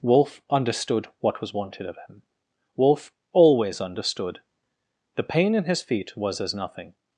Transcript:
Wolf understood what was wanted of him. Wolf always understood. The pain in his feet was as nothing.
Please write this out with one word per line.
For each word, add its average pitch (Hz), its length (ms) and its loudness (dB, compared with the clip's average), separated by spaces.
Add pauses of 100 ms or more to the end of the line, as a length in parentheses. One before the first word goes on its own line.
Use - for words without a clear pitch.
Wolf 127 460 4
understood 120 580 0 (120)
what - 220 -2
was 110 120 -10
wanted 101 320 -10
of 87 100 -12 (120)
him. 104 140 -20 (560)
Wolf 139 340 2 (220)
always 131 480 4
understood. 92 580 -6 (800)
The 135 60 -4
pain 190 300 0
in 214 120 -2
his 170 160 -4
feet - 340 -6
was 101 240 -6
as 95 140 -6
nothing. 92 400 -10 (240)